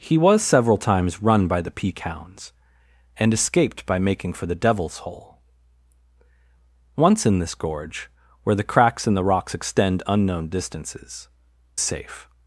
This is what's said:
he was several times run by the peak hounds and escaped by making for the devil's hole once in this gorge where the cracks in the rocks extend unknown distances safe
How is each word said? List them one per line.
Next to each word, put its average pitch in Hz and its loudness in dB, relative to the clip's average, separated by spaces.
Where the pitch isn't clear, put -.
he 165 2
was 196 6
several 117 4
times 90 0
run 104 4
by 87 0
the 85 -8
peak - -6
hounds 85 -12
and 110 2
escaped - 0
by 92 0
making 95 -2
for - -8
the 87 -4
devil's 113 0
hole - -16
once 190 2
in 98 2
this 85 -4
gorge 78 -10
where 107 2
the 101 -2
cracks - 2
in 110 2
the 95 0
rocks 92 0
extend 92 0
unknown 92 0
distances - -10
safe - -8